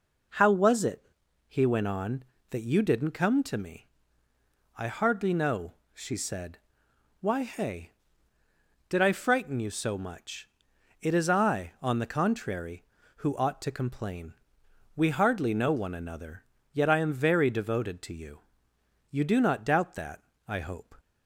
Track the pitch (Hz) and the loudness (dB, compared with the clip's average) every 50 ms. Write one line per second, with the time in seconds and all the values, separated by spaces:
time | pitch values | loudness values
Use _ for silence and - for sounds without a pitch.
0 | _ _ _ _ _ _ - - 202 208 202 180 190 220 247 220 185 117 - - | _ _ _ _ _ _ 2 4 4 4 6 6 6 6 6 4 2 -2 -2 -4
1 | _ _ _ _ _ _ _ _ _ _ - 139 131 123 117 110 104 101 98 95 | _ _ _ _ _ _ _ _ _ _ 0 2 4 4 4 2 2 0 -2 -2
2 | 95 104 127 135 - _ _ _ _ _ - 120 110 117 143 202 226 180 135 123 | -2 -4 -4 -6 -8 _ _ _ _ _ -8 -6 -2 2 2 2 4 4 2 2
3 | 139 160 156 - 170 202 254 285 262 - - 110 95 85 - - _ _ _ _ | 0 -6 -2 0 0 2 2 2 0 0 -4 -6 -6 -8 -14 -18 _ _ _ _
4 | _ _ _ _ _ _ _ _ _ _ _ _ _ _ _ - 117 117 - - | _ _ _ _ _ _ _ _ _ _ _ _ _ _ _ -8 -8 -8 -4 0
5 | 208 233 233 190 202 190 180 170 151 147 123 95 85 82 - _ _ _ _ - | 0 0 0 2 0 0 2 2 2 0 0 -2 -4 -10 -14 _ _ _ _ -18
6 | - - 117 98 - - 104 92 87 82 85 - _ _ _ _ _ _ _ _ | -8 -8 -6 -6 -4 -6 -6 -8 -8 -10 -14 -18 _ _ _ _ _ _ _ _
7 | _ _ _ _ - 202 240 269 254 226 - - 208 123 90 85 82 - _ _ | _ _ _ _ -2 -2 0 0 -4 -6 -6 -6 -4 -4 -6 -8 -12 -16 _ _
8 | _ _ _ _ _ _ _ _ _ _ _ _ _ _ _ _ _ _ - 185 | _ _ _ _ _ _ _ _ _ _ _ _ _ _ _ _ _ _ 2 4
9 | 185 196 190 - - 247 247 262 220 147 139 120 110 104 95 - - 117 104 95 | 4 4 2 0 2 2 2 2 2 -4 -4 -2 -2 -4 -6 -4 -4 -2 -2 -2
10 | 95 90 87 - _ - - - - _ _ _ _ _ _ _ _ _ _ _ | -6 -8 -10 -12 _ -16 -16 -16 -16 _ _ _ _ _ _ _ _ _ _ _
11 | - 160 160 175 160 165 180 196 214 214 143 98 90 85 _ _ - 127 120 117 | -2 2 2 2 2 2 2 4 4 2 2 -2 -6 -10 _ _ -2 0 0 0
12 | 117 - - 147 170 208 226 - - - 95 87 85 85 87 - _ _ _ _ | -2 -2 -2 0 0 0 0 -2 -4 -6 -6 -4 -6 -8 -10 -14 _ _ _ _
13 | _ _ _ - - 151 139 - 131 143 143 - - 147 131 - 131 123 - - | _ _ _ -4 -4 -2 0 2 0 0 0 -2 -8 -8 -4 -4 -4 -4 -4 -6
14 | 113 101 90 87 82 78 - _ _ _ _ _ _ _ - - _ _ _ 147 | -6 -6 -6 -8 -10 -14 -16 _ _ _ _ _ _ _ -20 -20 _ _ _ 0
15 | 160 160 139 139 196 233 254 196 143 117 107 107 117 143 160 123 101 90 90 85 | 0 0 2 2 2 2 2 2 0 0 2 2 2 2 2 0 -2 -4 -6 -6
16 | 85 85 82 78 85 78 82 - _ _ _ _ _ _ _ 143 143 151 156 160 | -8 -8 -10 -10 -12 -14 -14 -18 _ _ _ _ _ _ _ 0 4 4 4 4
17 | 160 156 143 127 139 156 170 175 151 127 110 113 104 107 113 120 117 101 87 90 | 4 0 0 2 2 4 4 4 4 2 2 0 -2 0 -2 -2 -2 -4 -8 -10
18 | - - 87 80 80 73 73 - _ _ _ _ _ _ _ _ _ _ _ _ | -12 -12 -12 -12 -12 -14 -14 -18 _ _ _ _ _ _ _ _ _ _ _ _
19 | _ _ - 139 147 147 214 254 247 190 135 107 110 143 151 170 180 - - - | _ _ -2 -2 2 2 4 4 4 2 2 0 0 2 2 2 2 0 -6 -10
20 | 80 73 80 - _ _ _ _ _ - 107 92 78 85 92 82 - _ - - | -10 -10 -10 -14 _ _ _ _ _ -6 -6 -4 -4 -6 -10 -10 -12 _ -20 -20
21 | _ _ _ _ _ | _ _ _ _ _